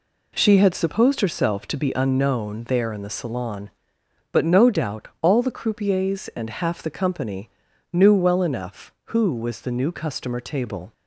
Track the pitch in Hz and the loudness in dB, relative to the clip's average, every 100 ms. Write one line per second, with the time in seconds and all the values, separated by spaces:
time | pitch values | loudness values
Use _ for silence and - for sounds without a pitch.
0 | _ _ _ - - 196 190 - 165 - | _ _ _ -2 4 6 4 2 -2 2
1 | 254 269 180 - 123 101 - 139 143 - | 2 2 -2 0 -2 -2 -4 -4 -2 0
2 | 135 131 139 123 104 107 117 127 117 104 | 0 2 0 0 -4 -8 -2 -2 -2 -6
3 | 101 - 113 123 120 101 101 _ _ _ | -8 -8 -6 -6 -6 -6 -10 _ _ _
4 | _ _ _ 156 151 185 247 190 110 107 | _ _ _ 0 4 6 6 4 -2 -6
5 | - _ 170 220 240 - 226 214 202 190 | -12 _ 2 4 2 -4 -6 -2 -2 0
6 | 190 196 - - 113 - 170 175 156 - | 0 -4 -8 -8 -8 -4 -4 -2 -8 -2
7 | 185 180 117 95 98 _ _ _ _ 170 | -2 -2 -6 -6 -10 _ _ _ _ 4
8 | 202 202 180 180 180 113 92 - - _ | 6 6 4 2 0 -2 -6 -12 -20 _
9 | - 226 214 117 120 117 123 123 139 - | -4 0 0 0 -4 -4 -4 -2 -2 -4
10 | 160 - 127 123 - 143 120 98 92 _ | -8 -6 -6 -6 -6 -6 -4 -6 -8 _